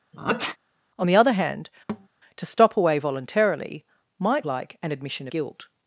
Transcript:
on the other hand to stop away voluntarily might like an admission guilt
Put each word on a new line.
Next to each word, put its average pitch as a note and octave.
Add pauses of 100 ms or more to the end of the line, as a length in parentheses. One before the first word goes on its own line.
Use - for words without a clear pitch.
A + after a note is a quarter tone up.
(960)
on F3+
the F3
other A#3+
hand D#3 (680)
to -
stop -
away E3
voluntarily C#3+ (340)
might F#3+
like C3
an E3
admission C3+
guilt D3+ (180)